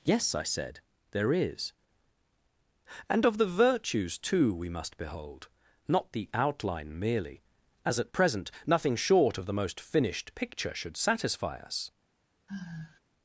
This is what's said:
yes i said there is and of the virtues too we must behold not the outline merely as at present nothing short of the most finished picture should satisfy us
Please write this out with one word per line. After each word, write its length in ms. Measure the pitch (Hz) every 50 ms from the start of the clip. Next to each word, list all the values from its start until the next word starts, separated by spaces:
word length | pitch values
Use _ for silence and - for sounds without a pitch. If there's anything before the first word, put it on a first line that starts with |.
| _
yes 300 | - 202 233 - - -
i 100 | 78 78
said 360 | - - - 69 62 - - _ _ _ _ _ _
there 220 | - 101 104 117 156
is 400 | 185 147 85 67 - - - _ _ _ _ _ _ _ _ _ _ _ _ _ _ _ _ _ _ _ _ _ _ _ - - - - _
and 160 | 196 220 220
of 120 | 240 214
the 80 | 214 226
virtues 720 | 185 175 185 233 254 262 226 - - - 110 95 85 -
too 360 | - - - 196 185 147 113 92
we 140 | 82 87 87
must 280 | 85 82 78 - -
behold 520 | - 85 76 - 82 76 73 71 - - - _ _ _ _ _ _ _
not 260 | - 156 185 - _ -
the 160 | 117 98 - -
outline 640 | 113 127 147 - - - 98 87 80 73 76 76
merely 440 | 82 98 113 120 110 87 71 65 - _ _ _ _ _ _ _ _ _
as 140 | - 120 113
at 140 | 117 - -
present 360 | - 185 170 120 101 85 - - - -
nothing 300 | 143 165 160 - 147 120
short 420 | 110 - - 190 185 147 113 -
of 80 | - 92
the 80 | 98 98
most 240 | 101 101 90 - -
finished 540 | - - - 160 131 95 82 - - - _
picture 380 | - - - - - - 185 -
should 220 | - - - -
satisfy 640 | - - 202 226 220 - - - - 98 82 69
us 340 | - - - - - - - _ _ _ _ _ _ _ _ _ _ _ - 196 190 175 170 165 160 160 - - _ _ _ _ _